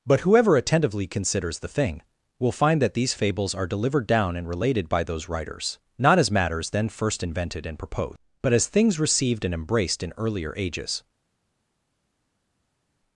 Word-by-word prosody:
But 135 -1 +4
whoever 215 +4 +7
attentively 150 -12 +1
considers 95 -2 -2
the - - -9
thing, - - -2 0.4
will 125 -1 +1
find 150 +5 +3
that 120 - +1
these 125 +2 +1
fables 100 -2 -1
are 95 -1 -4
delivered 120 - -1
down 110 -6 +2
and 85 -1 -7
related 95 +1 -1
by 85 0 +1
those 85 0 -7
writers, 80 -2 -5 0.2
not - - +7
as - - +4
matters 85 -5 0
then 105 +2 -1
first 110 -1 -3
invented 85 -1 -5
and 80 -2 -10
proposed, - - -7 0.2
but 135 - +1
as 120 - +5
things 210 -4 +3
received 125 -8 +2
and 90 - -2
embraced 85 +4 -1
in 90 -3 -7
earlier 105 -8 -4
ages. 90 -6 -4
100 Hz, 165 wpm, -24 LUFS, 85-125 Hz, 0.4 s, whoever